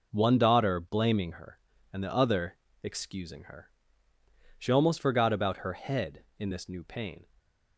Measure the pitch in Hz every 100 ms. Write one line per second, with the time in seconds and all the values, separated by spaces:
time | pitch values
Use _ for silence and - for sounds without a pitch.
0 | _ 104 113 123 113 120 107 90 85 107
1 | 113 110 85 - - - _ _ _ 95
2 | 95 120 127 98 85 _ _ _ 104 -
3 | - 98 82 - - 71 - _ _ _
4 | _ _ _ _ - - - 127 165 165
5 | 139 120 113 104 98 92 92 90 - 135
6 | 82 71 _ _ 101 90 - 90 - 123
7 | 104 73 - _ _ _ _